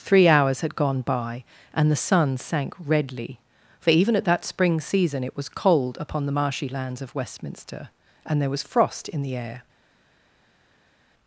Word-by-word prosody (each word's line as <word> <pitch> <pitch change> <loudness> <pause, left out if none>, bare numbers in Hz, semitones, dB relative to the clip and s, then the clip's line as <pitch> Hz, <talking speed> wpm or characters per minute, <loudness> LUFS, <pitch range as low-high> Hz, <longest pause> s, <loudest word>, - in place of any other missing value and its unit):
Three 190 -3 +7
hours 140 -4 +5
had 160 - -4
gone 135 -3 0
by, 120 0 -4 0.3
and 155 -1 +4
the 150 - +1
sun 155 -9 +2
sank 140 +2 -4
redly, 135 -6 -2 0.4
for 165 - +3
even 190 +8 +5
at 205 - 0
that 175 -1 +2
spring 170 -4 +1
season 155 -4 0
it 130 - -8
was 140 0 -5
cold 145 -12 +1
upon 150 -1 -4
the 140 - -3
marshy 140 -1 -1
lands 130 -1 -6
of 135 0 -11
Westminster, 130 -7 -9 0.4
and 150 -2 0
there 140 - 0
was 140 +1 -3
frost 230 - 0
in 145 -3 -4
the 130 -2 -5
air. 120 0 -9
140 Hz, 170 wpm, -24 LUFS, 130-160 Hz, 0.4 s, Three